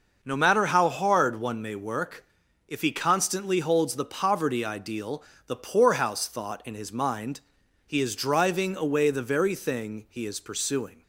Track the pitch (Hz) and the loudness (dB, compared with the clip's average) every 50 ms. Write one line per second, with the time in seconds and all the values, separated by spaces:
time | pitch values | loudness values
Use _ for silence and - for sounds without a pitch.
0 | _ _ _ _ _ 135 135 139 156 175 202 214 202 156 151 180 175 160 131 135 | _ _ _ _ _ -4 0 4 4 6 6 4 4 4 4 4 4 4 2 0
1 | 185 202 202 180 147 123 117 110 113 123 117 110 110 110 107 101 101 110 113 139 | 2 4 4 4 4 2 0 -2 -4 -4 -4 -4 -6 -6 -6 -6 -6 -4 -4 -4
2 | 175 - - - _ _ _ _ _ _ _ _ _ _ - - - 147 - - | -4 -6 -10 -20 _ _ _ _ _ _ _ _ _ _ -8 -2 -2 -2 -2 0
3 | - 165 180 190 185 - - 190 196 190 185 180 143 156 165 165 160 147 - 135 | 2 2 4 4 2 -2 -2 -6 -2 0 0 0 2 4 4 4 4 2 -2 -6
4 | 135 - - - 190 190 208 180 160 143 123 120 113 110 107 104 98 110 110 107 | -6 -6 -4 -2 0 0 2 2 0 0 0 0 -2 -4 -6 -8 -8 -6 -6 -6
5 | 101 107 143 151 - - - - _ _ 127 - - - - 202 247 247 180 135 | -4 -6 -8 -8 -10 -20 -20 -20 _ _ -8 -8 -8 -2 4 6 6 6 6 4
6 | 135 110 104 - - - - 120 104 101 104 - - 123 107 104 107 98 107 120 | 0 -2 -2 -4 -6 -6 -6 -8 -6 -6 -8 -8 -10 -12 -10 -10 -10 -8 -4 -2
7 | 139 139 117 107 107 127 143 - _ _ _ _ _ _ _ _ _ _ 147 143 | -2 -2 -2 -4 -6 -8 -10 -12 _ _ _ _ _ _ _ _ _ _ -2 -2
8 | 135 120 104 - - 135 147 160 180 190 175 180 190 185 190 185 160 147 143 147 | 0 -2 -2 -4 -2 0 2 4 2 2 2 0 -2 -2 -2 -2 -2 0 2 4
9 | 147 147 135 135 123 113 139 147 185 202 185 - - 156 131 120 110 107 107 107 | 4 2 2 0 -2 0 0 2 2 0 0 -2 -4 -4 -2 -2 -4 -6 -8 -10
10 | 104 _ _ 120 113 104 101 - _ - 101 - - - 139 135 113 95 - - | -14 _ _ -8 -8 -6 -8 -10 _ -8 -6 -6 -4 -2 -2 -2 -4 -6 -14 -20
11 | _ | _